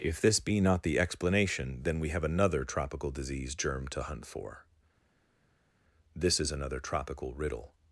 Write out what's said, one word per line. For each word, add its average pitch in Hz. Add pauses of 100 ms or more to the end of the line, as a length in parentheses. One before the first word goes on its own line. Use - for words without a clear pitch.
If 78
this 107
be 104
not 92
the 76
explanation 87
then 80
we 78
have 78
another 80
tropical 71
disease 69
germ 67
to 69
hunt 64
for. - (1500)
This 85
is 76
another 69
tropical 69
riddle. 69 (200)